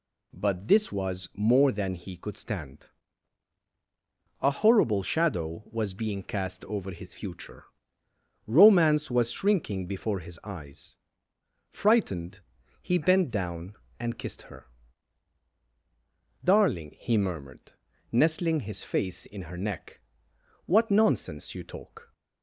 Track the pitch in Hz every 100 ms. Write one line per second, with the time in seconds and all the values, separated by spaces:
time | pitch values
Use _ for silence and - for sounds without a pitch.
0 | _ _ _ 87 101 92 104 208 - 101
1 | 95 92 - - 107 123 139 101 95 87
2 | - 87 107 101 - 87 73 69 - _
3 | _ _ _ _ _ _ _ _ _ _
4 | _ _ _ _ 143 143 220 240 131 101
5 | 95 - 165 98 80 85 - 113 107 95
6 | 110 98 - 101 92 - 87 104 95 87
7 | 90 - 98 85 - 67 - _ _ _
8 | _ _ _ _ - 127 208 190 156 151
9 | - 120 113 - 196 202 - 98 87 95
10 | 113 98 85 85 104 90 73 71 - -
11 | _ _ _ _ _ _ _ - 202 233
12 | - 90 85 - _ _ _ _ - 175
13 | 165 190 147 107 90 85 87 - _ _
14 | 120 113 110 - - 65 - _ _ _
15 | _ _ _ _ _ _ _ _ _ _
16 | _ _ _ _ 139 208 190 90 76 -
17 | - 110 98 80 67 65 - _ _ _
18 | _ 113 160 - 170 160 101 98 - 156
19 | 95 - - 104 82 87 104 87 - -
20 | _ _ _ _ _ _ - 196 226 202
21 | 220 117 - 76 - 92 85 73 - -
22 | - _ _ _